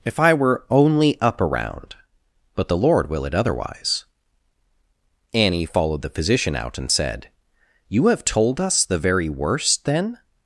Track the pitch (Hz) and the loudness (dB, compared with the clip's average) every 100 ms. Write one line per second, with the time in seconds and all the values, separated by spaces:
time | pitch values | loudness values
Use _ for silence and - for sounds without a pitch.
0 | 120 - 165 156 131 127 _ 131 151 151 | -6 2 2 4 2 0 _ 4 4 4
1 | 151 - 120 - 82 64 57 - - - | 2 2 -2 0 -2 0 -4 -10 -16 -20
2 | _ _ _ _ _ - 92 87 175 151 | _ _ _ _ _ -6 0 2 4 2
3 | 76 78 69 85 233 62 - - - - | 0 -4 -2 -2 -2 -4 -6 -8 -6 -6
4 | _ _ _ _ _ _ _ _ _ _ | _ _ _ _ _ _ _ _ _ _
5 | _ _ _ 117 104 85 82 92 78 78 | _ _ _ 0 2 0 0 0 0 -2
6 | 78 - 80 123 - 65 58 - 65 - | -6 -4 0 0 0 -6 -8 -8 -4 -2
7 | 69 53 - _ _ _ _ _ _ 104 | -2 -8 -14 _ _ _ _ _ _ 0
8 | 208 220 - 113 113 131 190 - - 87 | 2 2 0 2 2 0 -2 -2 0 0
9 | 92 92 80 67 76 135 - - - 151 | 0 0 -2 -4 -4 -2 -2 -2 -2 -2
10 | 208 240 _ _ | -4 -8 _ _